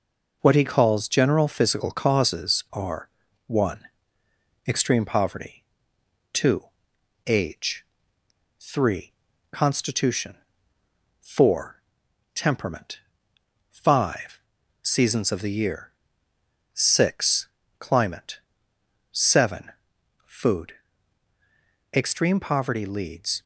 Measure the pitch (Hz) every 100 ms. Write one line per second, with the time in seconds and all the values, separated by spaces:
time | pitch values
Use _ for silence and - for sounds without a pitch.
0 | _ _ _ _ 147 143 135 - 117 107
1 | - - 131 156 151 - 113 104 - -
2 | 143 139 131 85 80 - - - 95 80
3 | - _ _ _ - 110 95 - - _
4 | _ _ _ _ _ _ - - - 120
5 | 104 107 95 - - - _ _ _ _
6 | _ _ _ - 143 92 - _ _ _
7 | _ _ - 107 82 - - - _ _
8 | _ _ _ _ _ _ - 151 127 90
9 | - _ _ _ _ - 147 135 - -
10 | 131 - 98 - _ _ _ _ _ _
11 | _ _ - - 127 82 - - _ _
12 | _ _ _ - 160 135 95 80 - -
13 | _ _ _ _ _ _ _ - - 139
14 | 92 - - - _ _ _ _ - -
15 | 120 113 98 95 104 104 104 80 - _
16 | _ _ _ _ _ _ _ - - -
17 | 110 - - - - _ _ _ - 127
18 | 104 85 - - _ _ _ _ _ _
19 | _ - - 151 113 90 - - _ _
20 | _ _ _ - 120 90 82 - _ _
21 | _ _ _ _ _ _ _ _ _ 139
22 | - - 165 196 - 139 131 113 98 101
23 | 85 82 - -